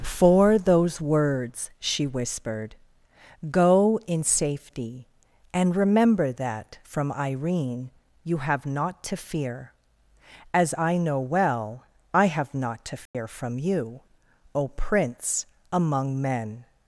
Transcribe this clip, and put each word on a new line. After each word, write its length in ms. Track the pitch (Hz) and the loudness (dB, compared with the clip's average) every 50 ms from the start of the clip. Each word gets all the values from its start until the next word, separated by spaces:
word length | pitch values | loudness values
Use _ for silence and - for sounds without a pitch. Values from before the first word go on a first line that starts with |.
| - | -6
"For 540 | - - - 180 175 180 190 202 208 214 | -8 0 4 6 6 8 8 6 6 4
those 420 | 214 180 196 175 170 170 175 - - | 4 4 4 4 4 4 2 -2 -4
words," 680 | 156 147 156 151 151 147 139 131 123 117 - - - - - _ | -2 0 2 2 2 2 0 -2 -4 -8 -8 -12 -12 -12 -14 _
she 280 | - - - - 147 | -6 -6 -4 -2 -4
whispered, 680 | 139 127 131 123 - - - - 117 110 110 110 107 - _ _ _ _ _ _ _ _ _ - - - _ - 156 | -4 -2 -4 -4 -4 -6 -8 -8 -8 -8 -8 -8 -12 -14 _ _ _ _ _ _ _ _ _ -20 -20 -18 _ -12 -2
"go 500 | 139 185 175 180 185 190 202 214 220 226 - | 2 4 6 6 6 6 6 4 2 0 -2
in 160 | - 170 160 156 | -4 -4 -2 0
safety, 840 | - - - 170 147 143 143 - - _ 139 120 113 123 127 123 _ _ _ _ _ _ _ _ _ - | 0 0 0 0 -2 -2 -4 -8 -12 _ -10 -10 -8 -10 -14 -18 _ _ _ _ _ _ _ _ _ -2
and 220 | 180 180 180 175 | 0 2 2 2
remember 560 | 196 202 202 202 220 233 233 220 185 156 131 | 2 2 4 4 6 6 4 4 4 0 -2
that 460 | 123 - 131 123 110 107 104 _ - - _ | -2 -4 -6 -6 -4 -6 -10 _ -20 -20 _
from 300 | - - 156 143 143 | -8 -4 -4 -4 -2
Irene 800 | - - 143 135 135 131 143 170 180 175 143 127 120 123 131 127 _ _ _ _ _ _ | -4 -4 -4 -4 -4 -4 -2 -2 -2 -2 -2 -4 -6 -8 -10 -12 _ _ _ _ _ _
you 160 | _ 165 170 156 | _ -4 -4 -4
have 280 | 135 151 147 135 - | 0 -2 -2 -2 -2
naught 360 | 143 139 143 151 180 180 _ - | -6 -4 -2 -4 -4 -6 _ -10
to 120 | - 196 | -8 -8
fear, 560 | 180 - - - 160 139 123 120 131 127 - _ _ _ _ _ _ _ _ _ _ _ - - - - - | -8 -8 -8 -6 -4 -4 -6 -8 -10 -14 -18 _ _ _ _ _ _ _ _ _ _ _ -20 -20 -20 -14 0
as 220 | - 180 175 151 - | 2 2 2 2 0
I 220 | - 165 165 175 180 | -2 0 0 0 0
know 220 | 170 160 143 135 | 0 0 -2 -2
well 640 | 131 127 156 185 196 156 123 117 110 107 117 127 _ _ _ _ _ _ - | -2 0 2 2 2 2 2 0 -4 -6 -10 -14 _ _ _ _ _ _ 2
I 120 | 175 202 | 4 4
have 280 | 190 151 160 139 - - | 4 2 -2 -4 -4 -4
naught 300 | 135 131 117 113 - _ | -4 -4 -4 -6 -8 _
to 100 | - - | -12 -12
fear 320 | - - _ - 123 113 110 | -12 -14 _ -10 -10 -8 -8
from 300 | - - 135 120 120 127 | -10 -8 -8 -6 -6 -4
you, 420 | 147 185 196 170 120 113 120 131 _ _ _ _ _ _ _ _ _ - _ | -2 -2 0 -2 -2 -4 -10 -18 _ _ _ _ _ _ _ _ _ -6 _
O 140 | 147 143 135 | -2 -2 -2
Prince 760 | - - - - 208 208 160 120 120 - - - - - - _ _ _ _ _ | -2 -2 0 2 2 2 2 0 -4 -8 -8 -6 -6 -6 -8 _ _ _ _ _
among 480 | - 180 175 156 143 135 135 135 135 135 | 0 0 2 2 0 0 0 -2 -2 -2
men." 440 | 139 135 131 117 113 107 110 120 120 _ _ _ _ | -2 -2 -2 -2 -4 -8 -10 -14 -16 _ _ _ _